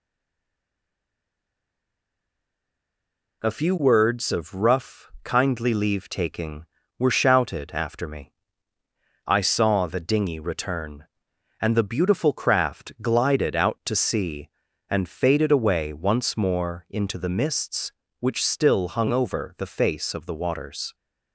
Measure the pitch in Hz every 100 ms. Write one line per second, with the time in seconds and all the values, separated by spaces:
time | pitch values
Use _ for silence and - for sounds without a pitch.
0 | _ _ _ _ _ _ _ _ _ _
1 | _ _ _ _ _ _ _ _ _ _
2 | _ _ _ _ _ _ _ _ _ _
3 | _ _ _ _ 110 - 165 185 139 110
4 | 113 120 - 90 80 95 110 131 - -
5 | - - - 123 135 120 120 110 104 101
6 | - - 85 - 80 76 78 _ _ _
7 | 127 - 135 131 123 82 73 78 78 -
8 | 80 76 73 _ _ _ _ _ _ _
9 | _ _ - 101 95 - 110 104 87 90
10 | 82 110 95 80 80 80 - 87 78 73
11 | - _ _ _ _ _ 110 113 101 117
12 | 180 190 156 - - 101 78 - - -
13 | 113 117 131 139 80 80 92 - - 107
14 | - 110 90 73 73 _ _ _ _ 98
15 | 90 - 131 147 151 143 110 87 76 76
16 | 92 117 - - 95 90 87 87 _ 104
17 | 101 90 90 92 151 - - - - _
18 | _ _ 127 - - - 151 110 90 113
19 | 110 123 120 78 71 - 95 - 113 78
20 | - 82 82 78 87 82 69 - - _
21 | _ _ _